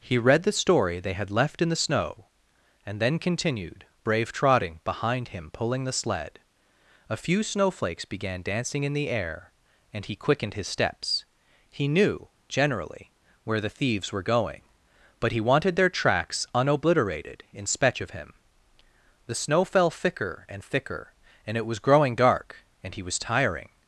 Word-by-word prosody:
He 125 - 0
read 135 +7 +6
the 210 - +2
story 165 - +3
they 95 +1 -5
had 100 +1 -6
left 125 - 0
in 170 - +3
the 165 - 0
snow, 165 - -1 0.6
and 100 +1 -9
then 120 +9 +2
continued, 160 - -3 0.2
Brave 110 +1 +1
trotting 120 - +3
behind 120 +1 -2
him 85 -5 -12
pulling 125 +3 -3
the 130 0 -4
sled. - - -3 0.7
A 110 - -3
few 180 - 0
snowflakes 190 - -1
began 95 -3 -7
dancing 120 +9 -3
in 140 - -2
the 145 0 -2
air, 100 -10 -5 0.4
and 105 -2 -8
he 105 - -7
quickened 115 -4 -1
his 100 -4 -6
steps. - - -1 0.4
He 140 -1 -3
knew, 195 +7 +2 0.2
generally, - - -1 0.3
where 110 -1 -1
the 105 - -3
thieves 105 -6 -2
were 100 -2 -4
going, 115 -1 0 0.6
but 115 -1 0
he 115 - 0
wanted 145 - +4
their 185 0 +6
tracks 180 - +1
unobliterated 145 +6 +1
in 100 - -13
spech 100 - +2
of - - -8
him. - - -14 0.9
The 115 - -6
snow 155 +9 +2
fell 180 -4 +4
thicker 185 +2 -4
and 100 -1 -13
thicker, - - -5 0.3
and 105 +2 -4
it 115 -1 -3
was 115 -3 -5
growing 140 -1 +6
dark, 125 +1 +3 0.2
and 95 - -10
he 100 - -9
was 90 0 -2
tiring. - - 0
120 Hz, 165 wpm, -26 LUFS, 105-150 Hz, 0.9 s, read